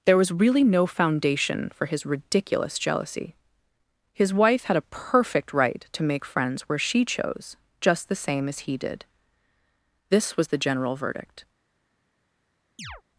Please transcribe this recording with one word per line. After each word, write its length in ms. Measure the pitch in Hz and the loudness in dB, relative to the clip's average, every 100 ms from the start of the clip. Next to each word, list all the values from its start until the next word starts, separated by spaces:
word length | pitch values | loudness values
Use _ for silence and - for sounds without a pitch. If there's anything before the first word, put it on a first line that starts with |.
There 120 | - 185 | 6 4
was 140 | 185 | 4
really 320 | 170 226 269 | 4 4 6
no 240 | 269 180 180 | 4 4 2
foundation 800 | - 165 156 147 143 - - - | 2 2 2 0 0 -2 -4 -6
for 120 | - | -6
his 220 | - 151 143 | -4 -4 -4
ridiculous 720 | 143 _ 196 - - - - | -6 _ -2 0 -2 -2 -4
jealousy. 560 | - 151 - - - _ _ _ _ _ _ _ _ | -2 -2 -4 -8 -10 _ _ _ _ _ _ _ _
His 200 | - 196 | 0 0
wife 320 | 190 220 254 | 4 4 4
had 120 | - 170 | 2 0
a 100 | - | 0
perfect 680 | - - 254 240 - - | -16 2 2 2 -2 0
right 320 | 143 123 - - | 2 2 0 -12
to 120 | - | -4
make 220 | 156 143 | -2 -2
friends 380 | - - 127 135 | -4 -2 -2 -4
where 160 | - 147 | -6 -4
she 260 | - 240 | 0 0
chose 500 | 240 - - - - - _ _ | 0 -2 -4 -6 -12 -20 _ _
just 300 | 190 170 - | 0 0 -2
the 60 | |
same 340 | 196 - 139 139 | -6 -4 -4 -4
as 100 | - | -6
he 180 | - 131 | -8 -6
did. 280 | - - - _ _ _ _ _ _ _ _ _ _ | -6 -8 -16 _ _ _ _ _ _ _ _ _ _
This 260 | 202 - | 0 0
was 120 | - 165 | -2 -2
the 100 | 143 | -2
general 380 | 139 131 127 | -2 -2 -4
verdict. 500 | 135 131 - - - _ _ _ _ _ _ _ _ _ _ _ _ _ - - 659 _ | -4 -6 -8 -14 -20 _ _ _ _ _ _ _ _ _ _ _ _ _ -18 -16 -16 _